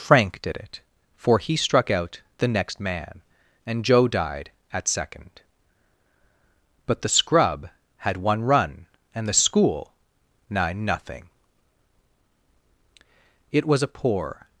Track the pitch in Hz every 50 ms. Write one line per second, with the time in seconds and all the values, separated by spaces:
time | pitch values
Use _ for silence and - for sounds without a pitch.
0 | - - 151 127 107 92 - - - 87 - - - - - - _ _ _ _
1 | _ _ _ _ - 123 117 104 - - 160 156 - - - 131 123 - 101 90
2 | 87 85 - - _ _ _ _ 123 123 113 101 90 - - - 98 95 90 85
3 | - - - - _ _ _ _ _ _ _ _ _ 113 117 117 107 113 123 123
4 | 127 120 113 95 82 76 73 71 73 - _ _ _ _ - 95 - - - 92
5 | 76 - - 76 76 - _ - _ _ _ _ _ _ _ _ _ _ _ _
6 | _ _ _ _ _ _ _ _ _ _ _ _ _ _ _ _ _ - 117 -
7 | - 131 - - - - 156 165 135 92 76 73 73 - _ _ _ _ _ _
8 | - 104 95 92 90 104 104 110 113 123 143 135 95 78 69 85 85 _ _ _
9 | _ _ _ 113 110 104 98 - - - - 208 202 123 80 71 - _ _ _
10 | _ _ _ _ _ _ _ _ _ _ 104 98 87 82 90 101 107 104 90 -
11 | _ - - 62 - - _ _ _ _ _ _ _ _ _ _ _ _ _ _
12 | _ _ _ _ _ _ _ _ _ _ _ _ _ _ _ _ _ _ _ -
13 | _ _ _ _ _ _ _ _ _ _ - 147 151 156 147 131 139 - _ -
14 | - 127 104 92 80 69 - - - _ _ _